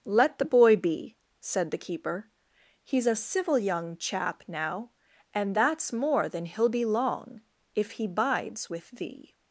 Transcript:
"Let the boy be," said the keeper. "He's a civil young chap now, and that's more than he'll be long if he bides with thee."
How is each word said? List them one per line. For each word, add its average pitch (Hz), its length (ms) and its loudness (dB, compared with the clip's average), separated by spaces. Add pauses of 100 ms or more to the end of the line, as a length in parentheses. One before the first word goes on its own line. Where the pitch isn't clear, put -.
"Let 240 340 2
the 277 60 0
boy 240 320 8
be," 170 400 -4 (220)
said 175 300 -2
the 175 80 -4
keeper. 175 520 -6 (520)
"He's 247 240 0
a 226 80 4
civil 320 440 0
young 170 380 -2
chap 180 500 -4
now, 170 440 -6 (420)
and 202 240 0
that's 294 340 2
more 233 380 0
than 170 160 -6
he'll 220 240 0
be 240 160 0
long 226 560 -2 (340)
if 208 180 -2
he 220 140 -4
bides 208 640 -2
with 170 220 -10
thee." - 440 -12 (160)